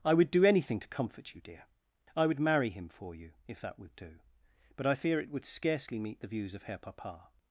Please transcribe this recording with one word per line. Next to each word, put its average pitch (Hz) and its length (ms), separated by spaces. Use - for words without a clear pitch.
I 156 100
would 165 180
do 180 120
anything 180 360
to - 80
comfort - 480
you, - 60
dear. - 260
I 160 120
would 151 120
marry 147 300
him 87 200
for 90 260
you, 82 180
if - 140
that 95 160
would 95 180
do; 82 240
but 135 120
I 139 80
fear 160 240
it - 100
would 143 160
scarcely - 540
meet 107 220
the 110 60
views 101 260
of 101 100
Herr 98 140
Papa. 90 500